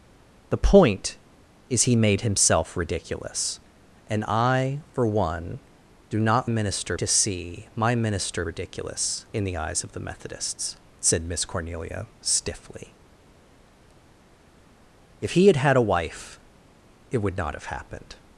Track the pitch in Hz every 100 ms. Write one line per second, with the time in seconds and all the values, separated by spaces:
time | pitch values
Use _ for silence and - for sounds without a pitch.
0 | - - - - - 113 - 196 147 95
1 | - - - - - _ - 117 - 117
2 | 107 98 113 98 - 90 - - 85 85
3 | - - - - - - - - - -
4 | - 107 104 110 123 131 131 143 - -
5 | 117 107 85 82 87 113 - - _ -
6 | _ 107 110 117 127 113 104 - - 87
7 | 110 - 113 90 87 90 - - 113 123
8 | 110 98 - - 82 82 87 - - -
9 | - - - 113 98 85 80 87 - 98
10 | 95 - - - - - - - - -
11 | - 92 82 85 - 95 82 85 85 87
12 | 107 - - - - - - - - -
13 | - - - - - - - _ - -
14 | _ _ _ - - _ - _ _ _
15 | _ - 107 170 202 151 139 131 110 87
16 | 80 - - - - - - - _ _
17 | _ 123 98 90 78 - - 67 - -
18 | - - -